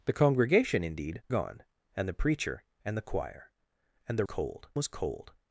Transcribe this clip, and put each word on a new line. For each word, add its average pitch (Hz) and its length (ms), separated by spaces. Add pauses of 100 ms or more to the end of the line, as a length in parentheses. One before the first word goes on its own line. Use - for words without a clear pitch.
The 131 80
congregation, 139 680
indeed, 80 440
gone, 78 360 (320)
and 98 140
the 90 40
preacher, 143 500 (220)
and 107 120
the 107 40
choir; - 500 (560)
and 113 120
the 104 60
cold - 520
was 147 120
cold. - 460 (180)